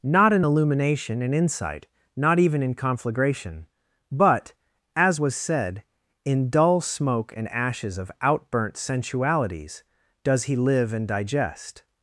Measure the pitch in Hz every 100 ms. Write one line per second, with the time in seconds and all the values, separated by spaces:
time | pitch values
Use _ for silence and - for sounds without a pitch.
0 | 131 180 214 202 156 151 151 139 143 147
1 | - 117 123 147 170 - 82 76 - _
2 | _ - 147 170 175 151 131 123 131 123
3 | 120 117 139 135 92 80 78 _ _ _
4 | _ 139 190 120 - _ _ _ _ -
5 | 185 151 147 - - 156 95 98 _ _
6 | _ _ 139 135 127 151 165 180 - -
7 | 143 117 110 113 110 117 123 117 107 92
8 | 92 - 131 151 _ 120 107 - - 131
9 | 117 127 131 160 110 82 76 - _ _
10 | _ _ 139 131 127 127 127 131 113 110
11 | 107 101 104 143 101 - - - _ _